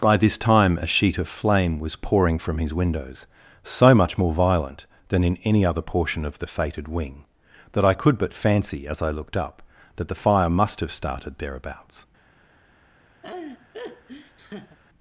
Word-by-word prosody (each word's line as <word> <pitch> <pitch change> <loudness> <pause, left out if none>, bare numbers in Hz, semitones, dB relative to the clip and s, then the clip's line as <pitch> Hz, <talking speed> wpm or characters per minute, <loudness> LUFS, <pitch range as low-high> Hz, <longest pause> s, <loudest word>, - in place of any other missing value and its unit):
By 105 -1 +5
this 105 +1 +3
time 105 -6 +4
a 80 - -6
sheet - - +2
of - - -3
flame 95 -6 0
was 80 +1 -6
pouring 90 -6 +1
from 85 -2 -5
his 80 -1 -4
windows, 80 -7 -4 0.4
so 125 +1 +7
much 115 - +3
more 90 -5 0
violent 85 -5 -1 0.2
than 90 -1 +1
in 90 +1 0
any 105 -2 +3
other 85 -2 -1
portion 80 -2 -3
of 75 - -9
the - - -8
fated 75 -1 -6
wing, 75 -3 -8 0.5
that 100 - +1
I 95 - +6
could 135 +7 +2
but 100 - -4
fancy, 100 -9 -1
as 75 +2 -5
I 80 - -1
looked 75 0 -8
up, - - -6 0.4
that - - -7
the - - -7
fire 100 -5 +2
must 105 +5 +1
have - - -5
started - - -7
thereabouts. - - -12
85 Hz, 165 wpm, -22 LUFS, 80-100 Hz, 0.5 s, so